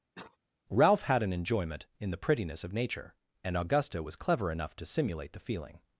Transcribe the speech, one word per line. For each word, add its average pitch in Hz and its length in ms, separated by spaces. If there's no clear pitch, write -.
Ralph 156 340
had 127 200
an 98 80
enjoyment 87 560
in 101 140
the 87 60
prettiness 98 480
of 90 80
nature, - 420
and 90 160
Augusta 87 460
was 78 140
clever 120 340
enough 80 280
to 82 80
simulate 85 480
the - 60
feeling. 87 400